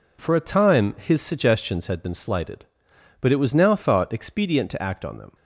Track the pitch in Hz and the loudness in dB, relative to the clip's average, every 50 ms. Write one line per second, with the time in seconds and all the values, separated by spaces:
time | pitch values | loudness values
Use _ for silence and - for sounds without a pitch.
0 | _ _ _ _ - - 165 165 156 - - 196 208 202 170 120 101 101 - - | _ _ _ _ -2 0 0 0 0 0 0 2 4 6 4 4 2 0 -4 -8
1 | - - 165 151 - - 170 135 - 123 110 104 - - 98 87 - - 92 82 | 0 0 0 0 0 -6 -6 0 2 2 2 2 -2 -6 -6 -6 -4 -6 -8 -6
2 | - 92 87 - - - 101 87 80 - - _ - _ _ _ _ _ _ _ | -6 -10 -10 -8 -6 -4 -4 -4 -4 -6 -10 _ -18 _ _ _ _ _ _ _
3 | _ _ _ _ - 127 139 135 143 117 135 156 180 208 214 - - - 110 92 | _ _ _ _ 0 2 2 2 2 2 4 4 4 4 2 2 2 2 2 2
4 | 90 - - 107 - - _ 214 208 180 160 135 101 - - - 95 95 92 _ | 2 -2 -6 -8 -8 -6 _ -4 -2 0 0 -2 -2 -2 -6 -6 -6 -6 -6 _
5 | - 71 53 55 52 50 _ _ _ | -10 -12 -12 -14 -18 -20 _ _ _